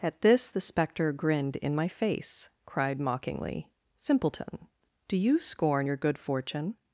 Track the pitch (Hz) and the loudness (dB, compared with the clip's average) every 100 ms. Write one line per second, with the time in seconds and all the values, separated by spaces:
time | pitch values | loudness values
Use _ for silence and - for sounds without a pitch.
0 | 170 - 214 247 - 185 - - 160 - | -4 2 6 6 4 -6 -2 0 -2 0
1 | 156 143 156 156 139 139 139 147 170 - | 0 2 2 2 0 -2 -2 0 -2 0
2 | 220 170 - - - _ - - 135 139 | -2 -2 -6 -16 -16 _ -8 -2 -2 0
3 | 139 127 - - 71 - - _ _ _ | -2 -2 -4 -6 -6 -6 -10 _ _ _
4 | - 269 151 - - - - _ _ _ | 0 2 2 -2 -12 -12 -18 _ _ _
5 | - 190 214 311 - - 160 139 139 139 | -4 0 2 2 0 0 2 2 0 0
6 | 151 143 - 135 127 147 160 233 _ | 0 0 -2 -2 -2 -4 -6 -8 _